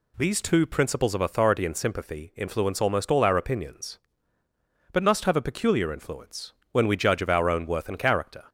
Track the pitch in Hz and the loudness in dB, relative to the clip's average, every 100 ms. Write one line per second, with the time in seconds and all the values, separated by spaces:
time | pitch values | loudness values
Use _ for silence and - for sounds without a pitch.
0 | _ - 160 208 - 165 156 - 135 - | _ -2 -2 -2 2 2 2 0 0 0
1 | 120 98 90 - 110 104 85 - 117 95 | 0 0 -2 2 2 2 -2 -2 -4 -4
2 | - 78 80 - 95 - 98 95 104 101 | -10 -12 -12 -10 -6 -2 -2 0 0 0
3 | - 147 104 92 - 123 73 - - - | 0 2 4 2 0 -6 -6 -12 -16 -16
4 | _ _ _ _ _ _ _ _ _ 185 | _ _ _ _ _ _ _ _ _ 0
5 | 196 214 - 156 131 - 233 156 80 73 | 2 2 2 0 -2 -2 0 2 0 -6
6 | - 67 - - - _ _ 123 110 101 | -10 -14 -14 -16 -16 _ _ 0 2 2
7 | 107 92 90 87 87 82 82 82 - 95 | 2 2 2 2 2 0 -2 -4 -4 -2
8 | 131 98 - - - | 0 0 -2 -16 -20